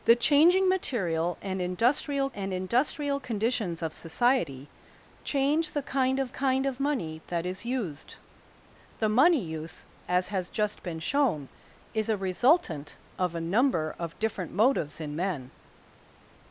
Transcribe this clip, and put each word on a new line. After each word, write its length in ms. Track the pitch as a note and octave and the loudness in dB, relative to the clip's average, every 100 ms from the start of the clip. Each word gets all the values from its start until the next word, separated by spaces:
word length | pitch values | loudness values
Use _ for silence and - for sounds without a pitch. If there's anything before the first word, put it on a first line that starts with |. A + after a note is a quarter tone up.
The 100 | - | 4
changing 520 | A#3+ - C#4+ E4 F#4 F#4+ | 4 4 6 6 6 4
material 680 | F#4 - A#3+ F3 D#3+ E3+ - | 2 0 -2 0 0 0 -2
and 180 | G3 F#3+ | -4 -2
industrial 680 | F3+ F3+ A#3 C#4+ - C#4 C4+ A3+ | -2 2 2 2 -4 -2 -2 -2
and 180 | G3 | -2
industrial 680 | F#3 F#3 A#3+ C#4+ - C#4+ C#4 | -2 2 2 0 -2 -2 -2
conditions 600 | - G#3 A3+ - F#3+ E3 | -2 0 0 0 -2 -2
of 120 | D#3+ | -4
society 760 | - E3 - A#3+ C4 E3 C3 C#3+ - - - - - | -6 -12 0 2 2 -2 -8 -12 -18 -20 -20 -20 -14
change 480 | - C#4 C4+ D#4 E4 | -4 0 2 2 0
the 120 | D4 | -4
kind 360 | - C4+ B3+ C4+ | -2 0 2 0
of 160 | B3+ | -2
kind 360 | - C4+ C4 C4+ | -2 0 2 0
of 160 | B3+ | 0
money 420 | C#4 C4+ E3 D#3+ - | 0 0 -2 -8 -4
that 180 | F3 | -2
is 220 | F3+ F#3 A3+ | -2 -4 -2
used. 500 | C4 F#3 C#3+ - - - - - - - - - - | -2 -2 -6 -14 -18 -20 -20 -20 -20 -20 -20 -20 -2
The 120 | G#3+ | 0
money 340 | G#3+ E4+ D#4 | 4 4 2
use, 400 | E3 D#3+ D#3+ - - - - | -2 -4 -6 -10 -18 -18 -2
as 200 | F3+ F3+ | 0 0
has 200 | G#3 - | -4 -4
just 340 | - G#3 - | -2 -2 -2
been 180 | F3 E3 | -6 -6
shown, 500 | - C#4+ C4 D3+ C#3+ - - - - | -2 2 2 0 -8 -16 -20 -20 -6
is 160 | G#3+ G#3+ | -4 0
a 80 | G3+ | 0
resultant 800 | F#3+ F3+ B3 E4+ - D3+ D3 - - - | -2 2 4 4 2 -8 -8 -16 -18 -2
of 160 | F3+ | -2
a 60 | E3 | -2
number 540 | E3 G3 C#4 F3+ D#3 - | 0 2 2 2 -2 -4
of 200 | E3+ - | -6 -2
different 340 | A3 - E3+ | -4 -2 -6
motives 460 | E3+ B3 A3 D3 - | 2 2 2 -4 -6
in 160 | D3+ | -6
men. 380 | D3+ G3 D3 B2+ - - - - - - - - - - | -2 -2 -4 -8 -18 -20 -20 -20 -20 -20 -20 -20 -20 -20